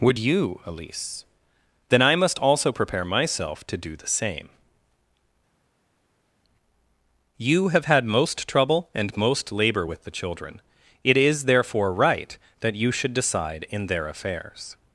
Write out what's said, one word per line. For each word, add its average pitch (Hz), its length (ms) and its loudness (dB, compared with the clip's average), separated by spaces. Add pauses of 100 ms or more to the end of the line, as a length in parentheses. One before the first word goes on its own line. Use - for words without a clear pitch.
"Would 123 180 4
you, 127 480 -2
Elise? - 600 -12 (640)
then 123 120 6
I 139 140 6
must 180 240 0
also 139 320 2
prepare 101 320 -2
myself 90 600 -4
to - 120 -6
do 82 200 -10
the - 100 -14
same. - 440 -6 (2750)
You 165 300 2
have 160 180 2
had 147 180 4
most 117 440 0
trouble 147 460 2
and 101 220 -4
most 113 360 0
labor 107 340 2
with 80 200 -6
the 80 80 -14
children, 78 500 -10 (420)
it 131 140 4
is 143 280 2
therefore 120 460 2
right 120 460 0 (220)
that 110 160 -2
you 120 160 0
should 127 200 -4
decide 82 580 -4
in 104 180 -6
their 85 200 -2
affairs." - 680 -10 (160)